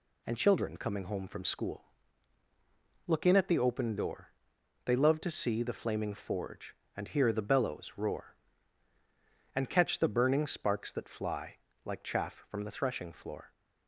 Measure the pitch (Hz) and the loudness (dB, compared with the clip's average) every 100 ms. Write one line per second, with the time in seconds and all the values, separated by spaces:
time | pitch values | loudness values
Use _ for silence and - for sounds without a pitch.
0 | _ _ - 120 202 175 87 85 117 101 | _ _ -6 2 4 4 2 -2 -2 -2
1 | 92 101 95 98 90 - 104 - _ _ | -2 -4 -4 -4 -6 -2 -4 -4 _ _
2 | _ _ _ _ _ _ _ _ _ _ | _ _ _ _ _ _ _ _ _ _
3 | - 160 180 196 185 160 123 120 120 101 | -2 4 6 6 4 4 4 2 0 0
4 | 90 - - _ _ _ _ _ - 123 | -2 -4 -14 _ _ _ _ _ 0 4
5 | 151 156 175 - 127 110 117 113 117 107 | 4 4 -2 -2 0 0 -2 -2 -2 0
6 | 107 104 - 92 78 - - - _ - | -2 -6 -4 -4 -4 -10 -16 -20 _ -10
7 | 101 147 123 107 104 135 98 76 - - | -4 2 2 2 2 2 2 -4 -12 -4
8 | 104 82 - _ _ _ _ _ _ _ | -2 -2 -8 _ _ _ _ _ _ _
9 | _ _ _ _ _ 139 131 - 170 - | _ _ _ _ _ -4 0 2 2 2
10 | 156 104 127 135 151 - 104 104 - - | 0 2 2 2 0 -2 0 0 -4 -8
11 | - - 95 78 80 - _ _ - 98 | -10 -6 -4 -4 -8 -16 _ _ -8 -8
12 | - 110 85 - - 104 104 - 131 - | -4 -4 -4 -10 -10 -8 -6 -4 -4 -4
13 | 87 - - 76 - _ _ _ | -10 -10 -10 -10 -12 _ _ _